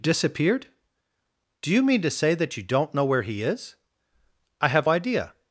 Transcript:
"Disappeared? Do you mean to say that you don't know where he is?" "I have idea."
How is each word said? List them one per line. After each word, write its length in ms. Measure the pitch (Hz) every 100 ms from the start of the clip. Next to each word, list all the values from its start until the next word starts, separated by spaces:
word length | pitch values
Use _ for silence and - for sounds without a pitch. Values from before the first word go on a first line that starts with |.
"Disappeared? 640 | 156 160 165 - 156 262 - _ _ _ _ _ _ _ _ _
Do 100 | 143
you 120 | 214
mean 180 | 269 247
to 80 | 160
say 240 | - 156
that 240 | 165 160 -
you 60 |
don't 300 | 95 131 151
know 100 | 143
where 160 | 139 131
he 220 | 110 104
is?" 320 | 117 233 - _ _ _ _ _ _ _ _ _
"I 80 | 147
have 220 | 156 151
idea." 440 | 170 208 208 90 _ _